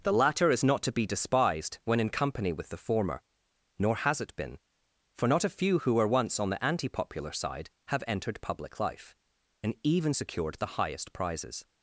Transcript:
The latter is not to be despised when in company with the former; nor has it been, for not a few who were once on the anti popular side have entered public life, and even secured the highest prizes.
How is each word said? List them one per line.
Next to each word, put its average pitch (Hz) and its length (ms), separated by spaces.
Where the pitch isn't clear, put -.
The 101 100
latter 147 360
is 131 140
not 135 200
to 131 80
be 113 140
despised 98 760
when 117 160
in 110 100
company 120 420
with 80 180
the - 80
former; 101 440
nor 107 200
has 143 220
it - 160
been, 67 220
for - 140
not 147 160
a 202 60
few 185 300
who 123 140
were 113 140
once 120 320
on 101 100
the 98 140
anti 147 260
popular - 420
side 69 380
have 139 180
entered 107 340
public - 380
life, - 360
and 107 220
even 156 300
secured 80 440
the - 220
highest 80 340
prizes. 85 540